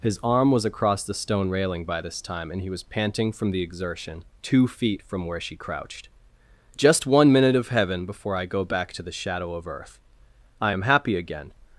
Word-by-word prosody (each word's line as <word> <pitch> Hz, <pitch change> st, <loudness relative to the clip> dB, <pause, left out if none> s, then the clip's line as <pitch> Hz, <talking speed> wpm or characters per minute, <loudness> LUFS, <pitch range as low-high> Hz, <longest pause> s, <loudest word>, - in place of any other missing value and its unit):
His 110 Hz, -4 st, -1 dB
arm 125 Hz, +3 st, +4 dB
was 120 Hz, -4 st, +3 dB
across 105 Hz, -2 st, 0 dB
the 100 Hz, -, -6 dB
stone 100 Hz, -1 st, -1 dB
railing 95 Hz, -3 st, -3 dB
by 85 Hz, 0 st, -4 dB
this 85 Hz, 0 st, -8 dB
time 85 Hz, -3 st, -8 dB
and 95 Hz, +3 st, -7 dB
he 95 Hz, -, -8 dB
was 90 Hz, -1 st, -7 dB
panting 110 Hz, +1 st, -2 dB
from 110 Hz, -3 st, -2 dB
the 95 Hz, -1 st, -2 dB
exertion, 85 Hz, -2 st, -8 dB, 0.2 s
two 130 Hz, +1 st, +4 dB
feet 115 Hz, -5 st, -3 dB
from 95 Hz, -3 st, -6 dB
where 85 Hz, 0 st, -6 dB
she -, -, -8 dB
crouched. -, -, -10 dB, 0.7 s
"Just 150 Hz, 0 st, +6 dB
one 140 Hz, +1 st, +8 dB
minute 130 Hz, -1 st, +7 dB
of 125 Hz, -3 st, +2 dB
heaven 95 Hz, -6 st, 0 dB
before 100 Hz, 0 st, -7 dB
I 90 Hz, -1 st, -3 dB
go 95 Hz, +1 st, -3 dB
back 90 Hz, 0 st, -4 dB
to -, -, -8 dB
the 90 Hz, 0 st, -12 dB
shadow 90 Hz, 0 st, -5 dB
of 85 Hz, 0 st, -10 dB
earth. -, -, -12 dB, 0.6 s
I 105 Hz, -1 st, +2 dB
am 100 Hz, -2 st, 0 dB
happy 130 Hz, -2 st, +4 dB
again. 85 Hz, -1 st, -8 dB
95 Hz, 210 wpm, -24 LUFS, 90-115 Hz, 0.7 s, one